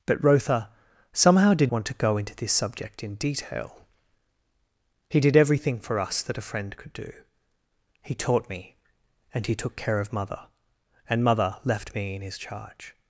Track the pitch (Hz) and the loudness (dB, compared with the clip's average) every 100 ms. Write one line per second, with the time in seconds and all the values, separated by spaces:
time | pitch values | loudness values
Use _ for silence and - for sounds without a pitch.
0 | - - 143 143 - 120 - _ _ _ | -2 2 4 4 4 -2 -4 _ _ _
1 | _ - 180 185 202 170 135 117 104 - | _ 4 6 8 6 4 2 2 -4 -2
2 | 110 104 101 - 107 - 101 - - - | 0 0 -4 -8 -2 -2 -2 -6 -14 -12
3 | 107 104 143 139 - 57 - - _ _ | -12 -4 -4 -4 -6 -8 -8 -16 _ _
4 | _ _ _ _ _ _ _ _ _ _ | _ _ _ _ _ _ _ _ _ _
5 | _ 156 143 147 147 147 151 120 - 110 | _ 2 6 6 6 2 0 -6 -4 -4
6 | 92 - - 120 - 110 98 - 151 - | -2 -6 -6 -8 -6 -8 -8 -12 -16 -14
7 | - - _ _ _ _ _ _ _ _ | -14 -16 _ _ _ _ _ _ _ _
8 | - 120 - 120 - 92 - _ _ _ | -10 -6 0 0 -2 -12 -14 _ _ _
9 | _ _ _ 123 107 110 120 - - 107 | _ _ _ -6 -4 -4 -4 -6 -4 -2
10 | 101 107 98 - - _ _ _ _ _ | -2 -6 -6 -10 -14 _ _ _ _ _
11 | - 117 120 113 92 - 127 107 - 110 | -2 2 4 4 2 -2 -4 -4 -4 -8
12 | 98 98 98 - - 104 107 - - _ | -8 -8 -10 -12 -12 -12 -14 -18 -20 _